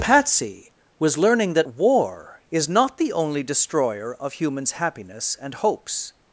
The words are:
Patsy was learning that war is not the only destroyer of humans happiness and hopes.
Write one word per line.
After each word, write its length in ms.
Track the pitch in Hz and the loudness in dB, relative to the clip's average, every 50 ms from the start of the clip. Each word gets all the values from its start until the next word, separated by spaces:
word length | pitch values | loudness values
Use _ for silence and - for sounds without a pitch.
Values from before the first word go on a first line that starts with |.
Patsy 720 | - 214 262 285 277 - - - - 104 92 90 - - _ _ _ _ _ | 4 6 6 6 6 4 0 0 -2 -4 -10 -14 -20 -20 _ _ _ _ _
was 180 | _ 156 156 131 | _ 0 0 2
learning 380 | 147 185 220 240 233 214 185 160 | 4 4 4 4 4 2 2 2
that 160 | 160 156 | 2 2
war 760 | 139 117 123 175 233 269 233 139 92 90 85 76 - - - _ _ | 0 -2 2 2 4 4 4 2 0 -6 -12 -16 -20 -20 -20 _ _
is 160 | 165 165 147 | -2 -2 -2
not 300 | 151 175 220 262 269 - | 2 2 2 2 2 0
the 160 | - 330 269 - | -2 -2 -2 0
only 280 | 170 160 151 147 143 | 0 0 0 -2 -4
destroyer 720 | 135 123 143 - - - - 151 135 120 107 101 107 117 123 | -4 -2 -2 -2 -2 0 0 0 0 0 -2 -4 -8 -10 -10
of 200 | - 135 139 | -8 -8 -10
humans 400 | - - 165 147 135 135 135 139 | -4 -2 -2 -2 -2 -4 -6 -6
happiness 640 | - - 170 165 - 123 101 90 98 110 - - - - | -4 -4 -4 -4 -4 -8 -16 -16 -12 -8 -8 -8 -8 -8
and 140 | 135 139 139 | -10 -12 -8
hopes. 600 | - - 214 151 - _ - - - - - _ _ _ _ | 0 0 0 0 -2 _ -8 -8 -8 -8 -10 _ _ _ _